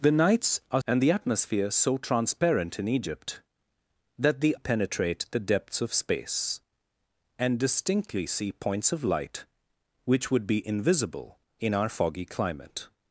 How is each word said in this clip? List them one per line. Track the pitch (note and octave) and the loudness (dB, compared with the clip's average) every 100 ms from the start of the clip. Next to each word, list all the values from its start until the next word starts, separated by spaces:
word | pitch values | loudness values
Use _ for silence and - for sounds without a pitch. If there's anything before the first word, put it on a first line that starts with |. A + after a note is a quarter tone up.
The | D3 | 6
nights | D3+ E3+ A#3 - - _ | 6 4 4 0 -4 _
are | C3+ - | -2 2
and | B2 | 2
the | C3+ | 4
atmosphere | G3 B2+ G#2+ - G#2 G2+ | 2 0 -2 0 -2 0
so | - C3+ C3 | 0 0 -2
transparent | - A#2+ A2+ - E3+ A#2+ E2+ - | 0 0 0 0 2 2 0 -4
in | G2+ | -2
Egypt, | C3 E2+ D2+ - - _ _ _ _ _ _ _ - | -2 -2 -8 -10 -14 _ _ _ _ _ _ _ 0
that | C#3 C3+ | 0 2
the | D3+ | 0
penetrate | - - A2+ G2 - F2 E2+ - | 0 0 0 0 0 -2 -2 -4
the | A#2+ | -4
depths | G2+ G2 - - | 0 0 0 -6
of | A#2 | -4
space, | - - D#2 A1+ - - - _ _ _ _ _ _ _ - | -4 -2 -4 -2 -6 -6 -8 _ _ _ _ _ _ _ -4
and | B2+ A#2+ | 0 2
distinctly | C3 - - G3+ - G2+ E2 | 0 0 0 -2 0 -4 -4
see | - G#2 | -4 -4
points | - A2 G2+ - | -4 -2 0 -2
of | E3 | 0
light | A#2+ D#2+ C#2 - - _ _ _ _ _ | 0 0 -2 -12 -18 _ _ _ _ _
which | - C3 - | 0 0 2
would | B2+ G2+ | 0 2
be | G#2+ - | -2 0
invisible | G#2+ A2+ F3+ G2+ C#2+ A#1 - _ _ | 0 2 0 -2 -6 -12 -18 _ _
in | A2+ | -2
our | G2+ A2 | 0 -2
foggy | - E2+ D#2+ F2+ | 0 -2 0 -8
climate. | - F#2+ C#2+ - - - _ _ | -2 -2 -4 -10 -14 -14 _ _